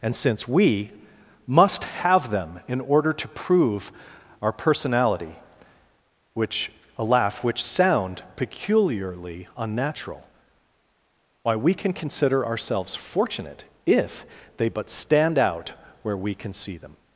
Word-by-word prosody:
And 115 +1 -2
since 120 -7 +1
we 115 - +3 0.6
must 175 +10 +6
have 180 -7 +2
them 90 -5 -4
in 125 +1 -3
order 150 +4 +3
to 155 - -5
prove 120 - +1 0.5
our 105 +1 +1
personality," 120 - +1 1.0
which - - -2 0.3
a - - -3
laugh 120 -2 +2
which 120 0 0
sound 120 - +2
peculiarly 95 - -1
unnatural, 120 +6 -5 1.2
"why, 115 -1 +2
we 150 +12 +3
can 195 0 -2
consider 135 -5 0
ourselves 110 -5 -3
fortunate - - -4 0.2
if - - +2 0.3
they 115 - +1
but 105 -1 -7
stand 155 +1 +3
out 85 -11 +1 0.3
where 105 -2 -3
we 100 +1 -4
can 100 +1 -10
see 100 -2 -6
them." - - -20
120 Hz, 120 wpm, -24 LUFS, 100-150 Hz, 1.2 s, must